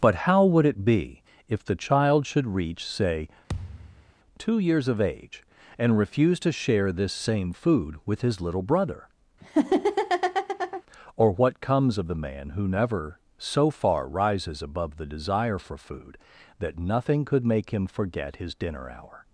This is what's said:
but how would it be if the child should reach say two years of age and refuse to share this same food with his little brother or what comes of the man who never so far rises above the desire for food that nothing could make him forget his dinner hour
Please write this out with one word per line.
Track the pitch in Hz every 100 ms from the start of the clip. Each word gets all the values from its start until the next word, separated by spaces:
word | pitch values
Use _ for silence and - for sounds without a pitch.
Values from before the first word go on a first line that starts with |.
but | 117
how | 90 - 196
would | 196 165
it | 147 104
be | 98 110 64 - _ _ _
if | 107
the | -
child | 92 - 139 143 151
should | 135 147 123
reach | 95 82 87
say | - - 95 80 78 - _ - - - - - _ _ _ -
two | - 226
years | 175 160 127
of | 107
age | 95 - - - _ _ - -
and | 120 107
refuse | 101 - 160 175
to | 170
share | 135 - 107 98
this | 87 98
same | - - 110 90
food | 85 170 147 76 78 -
with | 107
his | 123 98
little | 85 90
brother | 95 170 170 - - _ _ _ - 302 - 359 415 403 392 359 370 381 392 392 370 381 _ - - -
or | 110
what | 92 127 -
comes | - 135 135 104
of | 85
the | 85
man | 71 67 69
who | 82 98
never | 95 117 101 76 - _ _
so | - 147 151
far | - 101 78 65
rises | 85 104 101 85 73
above | 76 78 85 76
the | 73
desire | 76 76 98 117 95
for | - 73
food | - 85 - - _ - - _
that | 85 82
nothing | 87 113 - 147
could | 139 139 120
make | 110 -
him | 110 95
forget | - 98 - 71 -
his | 87
dinner | - 87 71 64
hour | 58 - - _